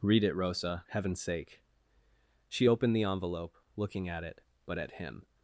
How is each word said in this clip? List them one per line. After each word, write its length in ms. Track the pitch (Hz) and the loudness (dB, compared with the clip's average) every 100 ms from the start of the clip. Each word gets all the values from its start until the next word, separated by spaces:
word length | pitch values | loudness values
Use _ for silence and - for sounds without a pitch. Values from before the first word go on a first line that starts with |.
"Read 220 | 101 110 | 6 6
it, 120 | 101 | 4
Rosa, 480 | 80 92 90 87 87 - | 2 -2 -2 -4 -6 -4
Heaven's 320 | 104 95 90 | -4 -2 -4
sake!" 400 | - 85 78 - _ _ _ _ _ _ _ _ _ | -4 -4 -6 -20 _ _ _ _ _ _ _ _ _
She 180 | - 123 | 4 4
opened 300 | 117 120 113 | 6 4 4
the 80 | |
envelope, 520 | 104 95 90 87 85 _ _ - | 2 0 -2 -6 -8 _ _ -6
looking 320 | 104 101 90 | -4 -4 -6
at 160 | 85 | -6
it, 180 | 82 - _ _ - | -8 -12 _ _ -8
but 120 | 85 | -6
at 140 | 78 | -6
him. 340 | - 82 53 - _ | -10 -12 -12 -20 _